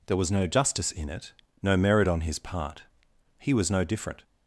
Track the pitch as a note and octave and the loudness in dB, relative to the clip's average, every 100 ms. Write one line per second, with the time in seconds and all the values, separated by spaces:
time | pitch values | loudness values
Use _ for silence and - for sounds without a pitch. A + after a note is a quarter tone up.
0 | - F#2 F2 G2+ F#2 B2+ C#3 - F2+ - | 0 0 2 0 2 2 0 -2 -6 -6
1 | D2 D#2 - _ _ _ G2 F#2+ G2 G#2+ | -8 -10 -14 _ _ _ 2 4 6 4
2 | F#2 E2+ D#2+ - - F2+ D2 - - _ | 4 2 -2 -6 -8 -8 -8 -10 -20 _
3 | _ _ _ _ - B2+ F#2 F#2+ E2+ G#2+ | _ _ _ _ 0 0 2 0 0 -4
4 | - - _ _ | -6 -12 _ _